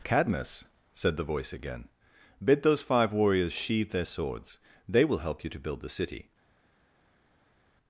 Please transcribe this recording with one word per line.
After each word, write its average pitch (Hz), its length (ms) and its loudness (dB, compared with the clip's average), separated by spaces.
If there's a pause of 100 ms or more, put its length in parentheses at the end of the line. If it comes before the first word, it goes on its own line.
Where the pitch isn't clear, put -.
"Cadmus," - 600 0 (300)
said 87 200 0
the 76 160 -4
voice 71 220 -4
again, 64 340 -10 (560)
"bid 139 200 4
those 151 180 4
five 117 320 2
warriors 95 400 4
sheathe 110 380 -2
their 87 140 -2
swords. 67 560 -6 (280)
They 113 160 4
will 120 160 2
help 78 240 -4
you 78 60 -6
to 78 100 -10
build 67 220 -6
the 71 80 -10
city." - 400 -6 (1600)